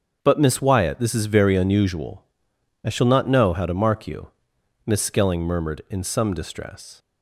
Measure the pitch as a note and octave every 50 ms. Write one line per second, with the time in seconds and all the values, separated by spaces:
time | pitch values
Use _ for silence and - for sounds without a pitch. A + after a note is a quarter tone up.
0 | _ _ _ _ _ D3 C3+ - D3 C3 - - C#3 C3+ C3+ A#2+ F2+ D2+ C#2+ -
1 | A#2+ A2+ - A#2 G#2 G#2+ G#2+ G#2+ G2+ G2 F#2+ F#2 F#2 F#2+ G2 G#2 G2+ F#2 F2 E2
2 | C2 A#1 - - _ _ _ _ _ _ _ _ _ _ _ _ - A#2 - -
3 | C3+ B2 B2+ C3+ - - C3+ C3 A#2 F#2 E2 G2+ F2+ E2 F2 F#2+ G#2+ A2 G#2+ -
4 | - - - - - - _ _ _ _ _ _ _ _ _ _ _ - G#2+ F#2+
5 | - - - A2+ G2+ F#2+ F2 E2+ E2+ E2+ F2 E2+ D#2+ D#2 D#2 - - _ G#2+ F#2
6 | F2 - - - A2+ G#2 F2+ D#2+ - - - - - - G2 - - - - _
7 | _ _ _ _